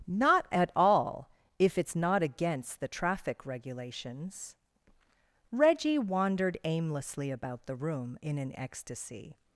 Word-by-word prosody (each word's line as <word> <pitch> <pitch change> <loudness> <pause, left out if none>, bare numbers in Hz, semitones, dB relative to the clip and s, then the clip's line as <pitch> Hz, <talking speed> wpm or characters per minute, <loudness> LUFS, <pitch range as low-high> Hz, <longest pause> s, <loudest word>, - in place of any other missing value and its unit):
"Not 290 - +5
at 180 -1 +3
all, 195 +5 +4 0.3
if 190 -2 +4
it's 175 - -1
not 170 +3 +2
against 155 -1 -3
the 135 - -4
traffic 180 +6 -3
regulations." 125 - -9 1.0
Reggie 305 +3 +5
wandered 190 -4 +1
aimlessly 155 -3 -3
about 125 -2 -8
the 135 - -7
room 130 -3 -5
in 150 -2 -4
an 135 -1 -6
ecstasy. 130 0 -10
165 Hz, 120 wpm, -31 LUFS, 130-190 Hz, 1.0 s, Not